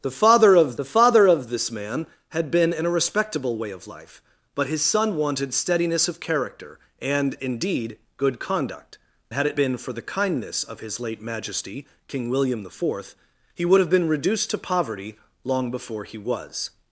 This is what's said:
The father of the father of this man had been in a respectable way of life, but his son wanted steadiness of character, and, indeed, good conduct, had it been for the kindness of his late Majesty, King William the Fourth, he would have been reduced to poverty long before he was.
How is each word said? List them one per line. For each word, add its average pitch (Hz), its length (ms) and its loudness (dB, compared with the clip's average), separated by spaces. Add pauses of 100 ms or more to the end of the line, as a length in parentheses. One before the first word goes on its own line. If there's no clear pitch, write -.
The 135 100 -4
father 214 440 8
of 147 240 4
the 135 100 -6
father 220 420 6
of 143 220 4
this 117 200 -4
man 113 380 -6 (220)
had 160 200 -4
been 165 220 2
in 160 140 -4
a 175 60 0
respectable 156 640 -2
way 110 140 -6
of 92 180 -14
life, 80 320 -20 (340)
but 139 120 -2
his 151 140 -4
son 214 360 0
wanted 139 360 -2
steadiness 170 540 0
of 165 140 -8
character, 104 580 -6 (220)
and, 139 400 0
indeed, 127 560 -4 (180)
good 135 240 0
conduct, 127 580 -4 (360)
had 139 120 -2
it 147 140 -2
been 131 220 2
for 127 160 -8
the 110 80 -6
kindness 151 600 -2
of 110 200 -10
his 110 180 -8
late 113 220 -6
Majesty, 110 640 -8 (220)
King 123 200 -4
William 127 360 0
the 95 60 -12
Fourth, 113 460 -4 (400)
he 175 80 -2
would 185 160 6
have 180 120 2
been 175 180 4
reduced 156 420 0
to 196 80 -2
poverty 110 600 -2 (260)
long 131 260 0
before 117 320 -6
he 104 160 -10
was. 101 520 -6 (220)